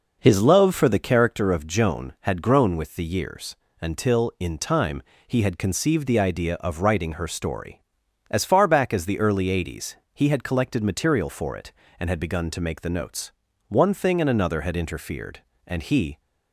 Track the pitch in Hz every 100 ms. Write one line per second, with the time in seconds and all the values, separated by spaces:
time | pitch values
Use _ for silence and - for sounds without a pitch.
0 | _ _ 131 98 117 190 196 - 143 101
1 | - 120 120 - 98 85 78 90 107 62
2 | 65 - - 90 107 139 110 82 78 -
3 | 82 90 71 50 - - _ _ 82 80
4 | 127 117 117 _ 87 80 - 160 92 71
5 | - _ _ 120 101 87 98 90 147 160
6 | 135 113 95 90 85 85 90 80 101 107
7 | 82 80 82 - 87 57 50 - _ _
8 | _ _ _ 107 - 185 202 156 123 104
9 | 87 98 107 98 92 95 76 55 - -
10 | _ - 143 143 - 127 131 120 104 90
11 | 165 135 71 - 76 50 - _ _ _
12 | 87 87 82 87 85 92 85 80 85 85
13 | 69 - - _ _ _ _ 104 185 196
14 | 185 175 147 117 87 78 90 85 80 80
15 | - 71 52 - _ _ - 87 - 147
16 | 76 71 _ _ _